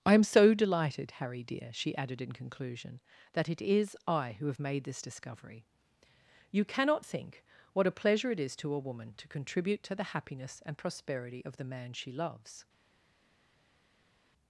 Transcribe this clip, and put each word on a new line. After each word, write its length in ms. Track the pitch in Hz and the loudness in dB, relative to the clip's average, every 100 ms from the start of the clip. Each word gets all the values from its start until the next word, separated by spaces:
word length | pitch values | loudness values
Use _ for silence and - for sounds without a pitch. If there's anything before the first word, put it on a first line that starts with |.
"I 120 | 190 | 10
am 80 | 214 | 8
so 320 | 208 233 208 | 10 10 10
delighted, 560 | 214 208 170 156 - 135 | 8 4 4 0 -2 -10
Harry, 320 | - 127 123 | -6 -8 -6
dear," 280 | 120 - 120 | -8 -8 -8
she 220 | 117 156 | -4 -4
added 260 | - 131 127 | -2 -6 -6
in 100 | 127 | -8
conclusion, 680 | 120 127 - 131 120 - 123 _ - - | -8 -12 -8 -8 -8 -12 -16 _ -20 -6
"that 140 | 165 156 | -4 -2
it 140 | 170 | -2
is 340 | 196 202 208 - - | 2 2 2 -4 -2
I 260 | 160 123 | -2 -2
who 140 | 104 147 | -4 -4
have 120 | 131 | -2
made 240 | 143 139 | -2 -4
this 200 | 135 131 | -4 -10
discovery: 640 | 123 - 120 113 - 110 _ _ _ _ _ _ _ - _ | -12 -12 -14 -14 -16 -20 _ _ _ _ _ _ _ -20 _
you 120 | 196 | 0
cannot 420 | 202 - 269 302 | 2 2 2 2
think 400 | - 151 - - _ - _ | 0 -8 -8 -16 _ -20 _
what 140 | 190 185 | 2 2
a 40 | |
pleasure 380 | - 208 214 254 | 2 2 4 2
it 100 | 202 | -2
is 160 | 135 - | -2 -4
to 160 | 147 | -4
a 60 | 143 | -4
woman 360 | 135 120 113 107 | -4 -10 -12 -16
to 120 | - | -10
contribute 540 | 151 135 185 175 208 | -8 -2 -2 0 -4
to 120 | - 196 | -4 -6
the 80 | 180 | -4
happiness 480 | 156 - 135 131 - - | -6 -6 -12 -12 -12 -10
and 120 | 147 | -6
prosperity 640 | 180 - - 131 120 123 - | -6 -6 -6 -6 -6 -10 -12
of 120 | 127 | -10
the 60 | |
man 300 | 131 127 123 | -10 -8 -10
she 180 | 120 135 | -12 -10
loves. 520 | 127 165 110 - - - _ _ _ _ _ _ _ _ _ _ _ _ _ _ _ _ _ | -6 -6 -8 -20 -20 -20 _ _ _ _ _ _ _ _ _ _ _ _ _ _ _ _ _